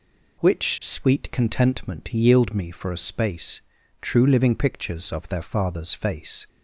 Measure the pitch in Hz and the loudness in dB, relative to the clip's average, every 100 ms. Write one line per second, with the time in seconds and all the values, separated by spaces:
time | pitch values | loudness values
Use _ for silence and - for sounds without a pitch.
0 | _ _ _ _ 175 - - - - - | _ _ _ _ 0 2 -2 -2 -2 0
1 | 135 139 - - 113 - 127 127 - 82 | 0 0 -2 -2 0 2 2 0 -8 -10
2 | - 113 117 123 117 104 85 - 92 87 | -4 2 6 6 4 -2 -6 -8 -6 -2
3 | - - 110 87 - - _ _ _ _ | -4 -2 -4 -2 -4 -4 _ _ _ _
4 | - 120 131 131 127 113 135 - - 80 | 0 4 4 4 4 2 0 -2 -8 -6
5 | - 80 - 90 - 107 92 85 80 - | -4 -6 -6 -8 -4 -2 -2 -4 -6 -4
6 | 107 80 - - - _ | -4 -4 -6 -6 -8 _